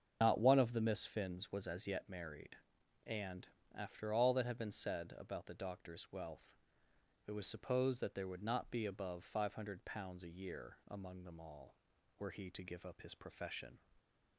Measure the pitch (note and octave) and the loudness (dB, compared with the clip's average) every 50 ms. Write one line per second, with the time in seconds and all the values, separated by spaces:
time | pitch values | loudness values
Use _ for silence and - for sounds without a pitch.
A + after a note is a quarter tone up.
0 | _ _ _ _ A2+ A2+ E2+ - A2 C3 C3+ C#3 B2+ A#2 A#2+ A#2 A2 A2+ G#2+ - | _ _ _ _ 6 6 8 8 8 10 10 10 8 6 4 2 4 4 4 4
1 | - - - A2 G2 F#2 F2+ F2+ - - - G2+ G2+ F2 E2+ F#2 - G2+ F#2+ - | 0 0 0 0 0 0 -2 -4 -4 -4 -4 -4 -2 -2 -4 -4 -2 0 -2 -2
2 | - - F#2+ F2+ E2+ D#2+ D2+ D2+ - - - - _ _ _ _ _ _ _ _ | -2 -4 -6 -6 -6 -6 -8 -10 -12 -14 -16 -18 _ _ _ _ _ _ _ _
3 | _ - A#2 G#2+ G2+ F#2+ F2+ F#2 F#2 - _ _ _ _ - - G#2 G2+ - - | _ -4 -2 -2 -2 -2 -4 -8 -10 -14 _ _ _ _ -8 -6 -6 -6 -6 -6
4 | A2 G#2+ G#2+ A#2 B2 B2+ B2 C3 A#2 B2 A#2 A#2+ A2+ G#2+ - - - G#2+ F#2 E2+ | -2 2 4 6 8 8 6 6 2 0 -2 -2 -2 -2 -2 -2 0 0 0 -2
5 | E2+ - - - - - G2 F2+ - - F2+ - G2+ F#2 F2+ - _ F2 E2 E2 | -2 -6 -8 -10 -6 -4 -4 -4 -4 -6 -6 -4 -4 -4 -4 -6 _ -10 -10 -10
6 | - - - F#2+ F2 E2 D#2 - - - - - _ _ _ _ _ _ _ - | -10 -8 -6 -6 -4 -4 -6 -10 -14 -20 -20 -20 _ _ _ _ _ _ _ -20
7 | _ _ _ _ _ - G#2 G#2 G2+ - - - - - B2+ B2+ C3 C3+ B2+ - | _ _ _ _ _ -6 -4 -2 -2 -2 -4 -4 0 2 4 4 6 4 2 2
8 | A#2 G2 _ G2+ F#2+ F#2 F#2 F2+ G#2 A2 A#2+ B2 - - - A#2+ A2 G2+ F#2+ - | -2 -2 _ -2 -2 -2 -4 -2 0 2 2 0 0 0 -2 0 0 0 -2 -2
9 | G2 F#2 F2 F2 - - - A2 G#2 G2+ - - G#2 G#2 G2 F2+ _ - - G#2+ | -2 -2 -2 -4 -8 -2 0 2 2 2 0 -4 -4 -4 -6 -6 _ -8 -6 -6
10 | G2 F#2+ F#2 F2+ F#2 E2+ E2+ F2+ F#2+ F#2 E2 C#2+ B1 A#1+ - - _ - G2+ G2+ | -4 -4 -6 -8 -8 -8 -6 -6 -4 -4 -4 -4 -6 -10 -14 -16 _ -8 -6 -6
11 | F#2+ F#2 F#2 F#2 F2+ F2+ E2+ E2 E2 D#2+ D2 C#2+ C2+ - - _ _ _ _ _ | -6 -6 -6 -8 -8 -8 -10 -8 -10 -10 -10 -10 -12 -14 -18 _ _ _ _ _
12 | _ _ _ _ G2+ F#2+ - - F#2+ F2+ - - F#2 F2+ F2+ F2 - F#2 E2+ - | _ _ _ _ -4 -4 -2 -4 -6 -6 -6 -6 -6 -6 -6 -6 -6 -8 -8 -8
13 | - E2+ - _ - F2+ - - F2 E2 - - - A#1+ - - _ _ - - | -8 -10 -8 _ -8 -12 -6 -6 -4 -4 -4 -6 -8 -10 -14 -16 _ _ -20 -20
14 | _ _ _ _ _ _ _ | _ _ _ _ _ _ _